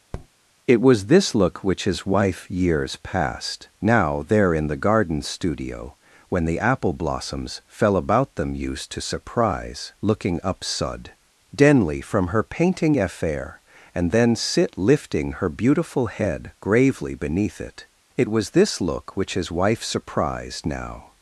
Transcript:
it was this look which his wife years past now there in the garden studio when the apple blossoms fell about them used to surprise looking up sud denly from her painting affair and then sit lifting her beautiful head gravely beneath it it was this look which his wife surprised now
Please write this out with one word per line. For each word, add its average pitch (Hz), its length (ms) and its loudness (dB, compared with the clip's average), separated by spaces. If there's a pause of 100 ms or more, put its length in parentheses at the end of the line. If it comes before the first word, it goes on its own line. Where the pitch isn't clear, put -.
(640)
it 120 140 6
was 117 260 4
this 180 280 4
look 92 280 2
which 95 220 -2
his 90 220 -2
wife 95 440 0
years 85 520 0
past - 640 -6 (140)
now 87 440 2
there 98 280 4
in 78 140 0
the 73 100 -4
garden 95 420 2
studio 64 760 -8 (340)
when 85 160 0
the 82 120 0
apple 107 360 0
blossoms 67 760 -6
fell 104 300 2
about 104 380 0
them 69 180 -4
used 65 380 -6
to - 100 -8
surprise 76 1000 -4
looking 98 420 0
up - 220 -4
sud 62 460 -6 (440)
denly 98 480 6
from 92 260 0
her 107 140 0
painting 165 560 0
affair 78 640 -4 (340)
and 87 160 0
then 117 240 4
sit - 440 -2
lifting 87 540 2
her 90 160 -4
beautiful 131 580 0
head 76 540 -6
gravely 104 540 2
beneath 80 460 -2
it - 260 -14 (300)
it 123 120 2
was 107 220 0
this 190 300 2
look 71 360 -4
which 95 180 -4
his 90 160 -4
wife 95 320 0
surprised 64 800 -4
now 60 460 -8 (100)